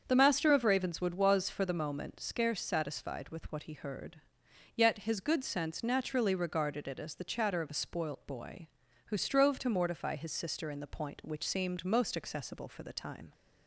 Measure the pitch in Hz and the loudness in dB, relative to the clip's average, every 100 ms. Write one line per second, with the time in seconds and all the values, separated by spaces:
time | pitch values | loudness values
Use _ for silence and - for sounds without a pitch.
0 | - 254 277 277 311 285 226 196 180 165 | 4 6 8 6 6 6 6 4 2 0
1 | 180 175 196 196 185 - 180 175 151 139 | -2 4 4 4 2 -2 0 0 -2 -4
2 | 139 - - - 233 226 - 165 156 - | -6 -8 -8 0 0 0 -2 -2 -2 -6
3 | - 71 170 160 - 151 - 151 143 135 | -6 -8 -8 -10 -6 -8 -8 -8 -8 -8
4 | - 160 _ _ _ - - - 226 220 | -10 -14 _ _ _ -20 -12 2 4 4
5 | 220 208 - 311 - 185 160 - 226 254 | -2 -2 2 0 0 -2 -2 -2 0 0
6 | 262 262 214 185 170 165 147 147 143 135 | 0 2 2 2 0 0 0 -2 -6 -8
7 | 151 - 175 - 214 180 156 147 - 175 | -8 -8 -6 -2 0 0 -2 -4 -4 -4
8 | 160 - - 123 - - 165 _ _ _ | -4 -6 -8 -8 -8 -12 -16 _ _ _
9 | _ 208 - 269 285 262 254 202 170 170 | _ -4 2 6 6 4 0 2 0 0
10 | 139 135 156 - 165 - 156 143 147 - | -4 -4 -6 -6 -6 -4 -6 -6 -8 -4
11 | 147 - - 156 - 190 185 180 185 226 | -6 -6 -8 -6 -2 -2 -2 -2 2 2
12 | 233 160 - 147 - - 135 - - - | 2 -4 -4 -6 -6 -10 -10 -10 -10 -8
13 | 147 139 156 _ _ _ | -8 -10 -14 _ _ _